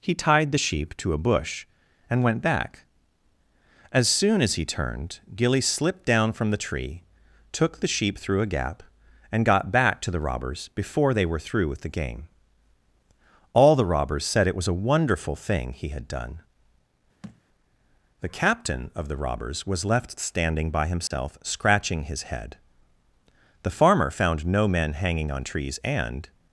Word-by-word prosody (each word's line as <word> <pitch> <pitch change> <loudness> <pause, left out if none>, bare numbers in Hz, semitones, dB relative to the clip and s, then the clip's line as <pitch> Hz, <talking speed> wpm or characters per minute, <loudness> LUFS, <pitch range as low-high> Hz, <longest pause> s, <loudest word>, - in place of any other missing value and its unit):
He 180 - -1
tied 155 -3 +4
the 150 - +2
sheep 80 - -1
to - - -3
a 75 - -1
bush 75 - -1 0.4
and 120 +1 +2
went 115 -2 +2
back. - - -1 1.1
As 125 -3 +4
soon 205 - +5
as - - +3
he 80 - -2
turned, 65 +5 -6 0.2
Gilly 120 +4 +3
slipped 180 +9 0
down 110 -2 +4
from 110 -1 -2
the 105 - 0
tree, 75 -2 -7 0.5
took 160 0 -1
the - - +1
sheep 100 -2 0
through 100 -1 -1
a 110 - +1
gap, 65 -11 -5 0.5
and 110 +2 +1
got 95 -3 +4
back - - +4
to - - -3
the - - -3
robbers 65 0 -6
before 135 +7 +1
they 100 -7 +2
were 80 -1 -3
through 80 - -1
with - - -8
the - - -7
game. 75 - -7 1.3
All 150 +2 +9
the 125 -5 +3
robbers 75 -3 -1
said 100 -5 +3
it 95 - 0
was 95 +1 -3
a 90 +2 -2
wonderful 150 +5 +1
thing 60 0 -4
he 70 - -9
had - - -11
done. 65 +6 -9 1.8
The - - -6
Captain 60 - -1
of 75 - -7
the 75 - -6
Robbers 70 +3 -6
was 95 -2 -3
left 115 +4 -1
standing 80 -1 -1
by 75 -1 0
himself 85 -1 -4
scratching 105 -6 +1
his - - -6
head. - - -10 1.1
The - - -2
farmer - - +5
found 80 -1 0
no 100 +4 +3
men 85 -5 0
hanging 80 -3 -2
on 70 -1 -6
trees 70 +1 -6
and 60 +3 -4
95 Hz, 165 wpm, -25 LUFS, 75-115 Hz, 1.8 s, All